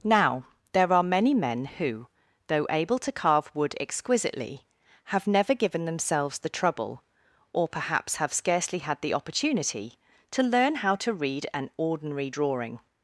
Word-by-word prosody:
Now, 210 - +4 0.3
there 185 -1 +5
are 180 -1 +7
many 190 +10 +4
men 125 - 0
who, 120 -4 -5 0.4
though 150 -1 +1
able 165 +11 +2
to 275 +2 -4
carve 155 - +3
wood 150 -1 -1
exquisitely, 240 - -2 0.4
have 195 0 -1
never 205 +5 +4
given 190 -9 -1
themselves 155 -3 -1
the 160 - -5
trouble, 175 +1 -2 0.5
or - - +1
perhaps - - -1
have - - -2
scarcely 180 -1 +1
had 150 -3 -4
the 150 - -1
opportunity, 165 - -1 0.3
to 265 - +2
learn 255 +3 +4
how 195 -8 +2
to 230 +4 -1
read 145 -6 -3
an 140 -2 -4
ordinary 150 -4 -3
drawing. 125 -5 -3
165 Hz, 150 wpm, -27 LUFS, 145-205 Hz, 0.5 s, are